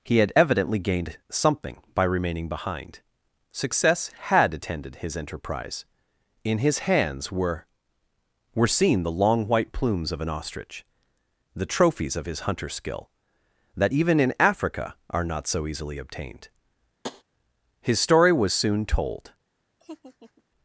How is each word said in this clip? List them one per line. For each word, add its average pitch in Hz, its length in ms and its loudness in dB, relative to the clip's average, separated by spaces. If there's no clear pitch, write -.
He 120 140 2
had 104 160 4
evidently 107 460 4
gained 90 380 -2
something - 500 -2
by 95 120 2
remaining 87 440 -2
behind. 82 520 -8
Success - 680 0
had 131 360 4
attended 76 440 -8
his 85 200 -6
enterprise. 73 680 -8
In 110 140 0
his 143 200 2
hands 85 520 0
were 90 360 -2
were 113 120 4
seen 131 360 2
the 82 80 0
long 104 360 2
white 113 260 0
plumes 90 380 -2
of 78 100 -4
an 80 80 -4
ostrich, - 560 -10
the 90 120 -2
trophies 113 500 2
of 76 80 -6
his 80 160 -8
hunter 82 280 -4
skill, - 400 -10
that 95 160 2
even 160 280 2
in 131 200 4
Africa 160 560 0
are 85 160 -2
not 80 220 -4
so 78 200 -2
easily 73 300 -8
obtained. 67 520 -12
His 117 200 0
story 170 320 6
was 110 200 2
soon 107 340 0
told. - 460 -2